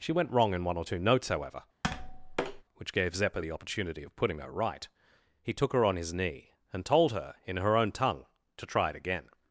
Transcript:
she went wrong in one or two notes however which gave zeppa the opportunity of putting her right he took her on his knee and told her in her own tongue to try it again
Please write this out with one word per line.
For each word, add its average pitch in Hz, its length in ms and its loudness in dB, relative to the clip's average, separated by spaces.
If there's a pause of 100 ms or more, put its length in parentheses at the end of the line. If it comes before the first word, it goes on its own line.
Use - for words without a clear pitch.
she - 100 -4
went 160 200 0
wrong 110 240 6
in 90 80 0
one 87 140 0
or 82 80 -2
two 90 140 -4
notes 110 300 4
however 73 360 -4 (1120)
which - 180 -10
gave 92 240 2
zeppa 95 260 0
the 82 100 -4
opportunity 80 540 -6
of 71 140 -16
putting 92 220 0
her 65 120 -10
right 87 380 -2 (520)
he - 120 -4
took - 180 0
her 120 140 6
on 95 100 6
his 85 160 -4
knee 90 380 -4 (240)
and 92 120 -6
told 151 280 4
her 76 220 -6 (100)
in 92 100 -4
her 104 220 4
own 110 160 2
tongue 92 320 -2 (320)
to - 80 -10
try 92 240 0
it 73 80 -8
again 87 320 -4 (200)